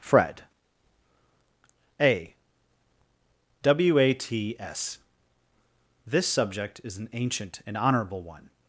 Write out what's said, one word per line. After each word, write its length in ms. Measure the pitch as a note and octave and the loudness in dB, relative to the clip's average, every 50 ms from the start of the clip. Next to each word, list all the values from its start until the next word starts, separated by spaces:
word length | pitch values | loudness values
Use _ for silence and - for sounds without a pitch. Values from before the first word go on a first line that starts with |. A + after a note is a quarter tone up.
FRED. 400 | - - - B2 F2 D2+ C#2+ - - _ _ _ _ _ _ _ _ _ _ _ _ _ _ _ _ _ _ _ _ _ _ _ _ _ _ _ _ _ _ - | 0 6 4 4 4 4 -6 -18 -20 _ _ _ _ _ _ _ _ _ _ _ _ _ _ _ _ _ _ _ _ _ _ _ _ _ _ _ _ _ _ 2
A. 320 | D3 C#3 A#2 F2+ E2 - _ _ _ _ _ _ _ _ _ _ _ _ _ _ _ _ _ _ _ _ _ _ _ _ _ _ | 4 4 4 2 -4 -14 _ _ _ _ _ _ _ _ _ _ _ _ _ _ _ _ _ _ _ _ _ _ _ _ _ _
W 380 | - C#3 D3 D#3 F3+ F3 D#3+ C#3+ | 2 2 4 4 4 4 6 6
a 140 | C3 C3 C3 | 4 4 2
t 420 | C3 - - A#2 A2 G#2 G#2+ A2+ - | 0 -4 -6 -6 -4 -4 -6 -8 -10
s. 380 | G2 F2 D#2+ - - - - - _ _ _ _ _ _ _ _ _ _ _ _ _ _ _ _ _ _ _ _ _ | -12 -12 -10 -10 -10 -10 -12 -16 _ _ _ _ _ _ _ _ _ _ _ _ _ _ _ _ _ _ _ _ _
This 220 | A2 C3 F3 F3+ | -2 -2 0 0
subject 540 | - - C#3 A#2 G2+ F#2+ G#2 G2+ G#2 _ - - | 0 0 0 -2 -2 -4 -8 -8 -8 _ -14 -14
is 140 | A#2 F#2 | -14 -12
an 100 | F#2+ G#2+ A#2+ - | -12 -12 -10 -6
ancient 480 | A#2 B2 B2 - - - F2+ - - _ | -6 -4 -4 -4 -6 -8 -10 -14 -16 _
and 100 | G#2+ G#2 | -10 -6
honorable 440 | G#2+ A2+ C3+ C3 A#2+ G#2+ F2+ G2 F#2 | 0 2 2 2 2 0 -4 -8 -10
one. 300 | F2 E2+ D#2+ D2 C2+ - _ _ _ | -10 -12 -18 -18 -20 -20 _ _ _